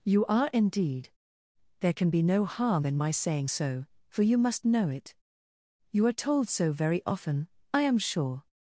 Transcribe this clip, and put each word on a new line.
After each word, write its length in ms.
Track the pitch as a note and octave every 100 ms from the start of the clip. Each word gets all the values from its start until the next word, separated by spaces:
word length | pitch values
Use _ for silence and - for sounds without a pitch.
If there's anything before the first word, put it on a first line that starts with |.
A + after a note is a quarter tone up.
You 220 | G3+ G3+
are 240 | G#3 G#3+ D4
indeed. 580 | A#3 G#3 G3+ E3 C3 C3 _ _ _ _ _ _ _
There 140 | F3+
can 160 | E3 F3
be 140 | E3
no 240 | E3 G3 F#3+
harm 400 | - A#3+ E3+ C#3+
in 100 | C#3+
my 160 | D3+
saying 380 | D#3 F3 D3+ C#3
so, 380 | - C#3+ C3 C3+ - _
for 120 | -
you 160 | G#3 A#3+
must 260 | A#3+ -
know 260 | A#3 A#3 F3
it. 260 | C3+ - _ _ _ _ _ _ _ _
You 140 | G#3 A3+
are 80 |
told 360 | A#3 C#4 C#4+ A#3+
so 220 | - D#3+
very 300 | D3 D#3 F3 -
often, 420 | G3 - C#3+ D#3 _ _
I 80 | C#4+
am 160 | C#4+ A#3
sure. 460 | - F3+ C3+ C3 _ _